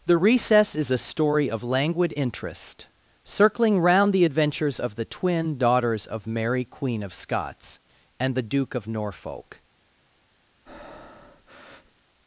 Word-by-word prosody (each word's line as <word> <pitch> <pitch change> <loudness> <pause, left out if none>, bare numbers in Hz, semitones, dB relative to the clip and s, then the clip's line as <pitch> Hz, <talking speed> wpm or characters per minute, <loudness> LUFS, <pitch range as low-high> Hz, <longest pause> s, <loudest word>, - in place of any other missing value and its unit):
The 175 - +6
Recess 210 +1 +4
is 150 -4 -3
a 130 - +2
story 150 +2 0
of 115 -3 -5
languid 155 +8 0
interest, 130 -6 -7 0.4
circling 215 -1 +3
round 190 +4 +5
the 185 -2 +5
adventures 150 -2 0
of 120 -4 -5
the 115 0 -5
twin 165 -3 -2
daughters 120 -3 +1
of 110 -2 -9
Mary 115 +3 -2
Queen 120 -2 -5
of 95 -3 -9
Scots - - -7 0.4
and 130 0 -1
the 130 - -1
Duke 135 +4 -3
of 115 -4 -5
Norfolk. 105 -3 -8
140 Hz, 125 wpm, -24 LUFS, 120-170 Hz, 0.4 s, The